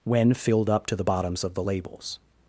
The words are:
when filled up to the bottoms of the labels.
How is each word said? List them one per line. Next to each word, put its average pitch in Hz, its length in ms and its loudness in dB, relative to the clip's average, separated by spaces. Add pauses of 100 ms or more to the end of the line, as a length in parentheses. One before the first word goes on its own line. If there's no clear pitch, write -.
when 117 300 4
filled 110 360 2
up 107 180 0
to 110 100 -2
the 95 80 -4
bottoms 92 420 -2
of 90 100 -4
the 92 100 -4
labels. - 580 -6 (300)